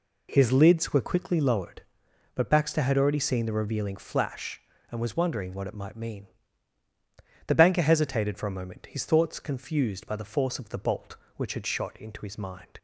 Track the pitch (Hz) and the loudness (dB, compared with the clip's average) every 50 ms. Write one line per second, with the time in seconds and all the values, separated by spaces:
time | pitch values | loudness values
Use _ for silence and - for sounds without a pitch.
0 | _ _ _ _ _ - - 139 131 110 127 135 151 170 180 165 - - - 135 | _ _ _ _ _ 0 4 4 4 6 6 8 8 8 6 6 0 0 0 0
1 | 110 - - 175 - - 180 160 147 131 117 101 87 - - - - _ _ _ | 0 0 -2 -2 0 0 0 2 2 2 0 0 -2 -8 -14 -20 -20 _ _ _
2 | _ _ _ _ _ _ _ - 123 - - 151 147 - - 156 131 127 139 139 | _ _ _ _ _ _ _ -4 2 4 4 2 2 0 -2 0 0 2 2 4
3 | 139 143 151 147 - - 135 117 113 113 107 107 107 104 113 107 104 101 98 - | 2 2 2 0 -2 -2 -2 0 0 0 -2 -2 -2 -2 -2 -2 -2 -4 -6 -8
4 | - - - 135 110 - - - - - - - _ _ _ _ _ _ - 113 | -12 -4 -2 -2 -2 -2 -6 -12 -12 -12 -12 -14 _ _ _ _ _ _ -6 -4
5 | 117 117 - 165 175 175 139 107 92 92 92 98 98 98 - 101 101 98 - 113 | -4 -2 0 0 0 0 -2 -4 -6 -6 -6 -6 -6 -6 -6 -8 -10 -8 -8 -8
6 | 113 117 107 101 98 _ _ _ _ _ _ _ _ _ _ _ _ _ _ _ | -8 -8 -8 -10 -14 _ _ _ _ _ _ _ _ _ _ _ _ _ _ _
7 | _ _ _ - _ _ _ _ - - 143 123 165 185 180 175 151 143 160 147 | _ _ _ -20 _ _ _ _ -4 0 6 8 8 8 8 2 4 4 4 4
8 | 156 - - 120 104 104 98 - - 101 95 95 92 92 90 - - - - 127 | 2 0 0 0 0 0 -2 -2 -4 -4 -4 -4 -8 -8 -10 -14 -18 -10 -10 -10
9 | - - 165 160 165 160 - - - - 139 127 - - 156 151 135 110 98 - | -2 2 2 2 2 0 -6 -10 -8 -6 -8 -8 -6 -4 0 0 0 0 -2 -6
10 | - - 107 104 104 - - 147 131 127 - - 117 - - 101 - 123 104 - | -8 -8 -8 -8 -8 -4 -2 -2 -2 -2 -4 -8 -8 -8 -8 -2 -2 -2 -2 -2
11 | - - - - _ _ _ - 123 107 - 123 107 - - - 107 95 - - | -6 -16 -20 -20 _ _ _ -8 -6 -6 -6 -8 -6 -6 -4 -4 -6 -8 -8 -14
12 | 107 110 104 - - 101 - - 104 95 92 90 - _ _ - | -14 -14 -12 -10 -10 -10 -8 -8 -8 -8 -8 -12 -16 _ _ -20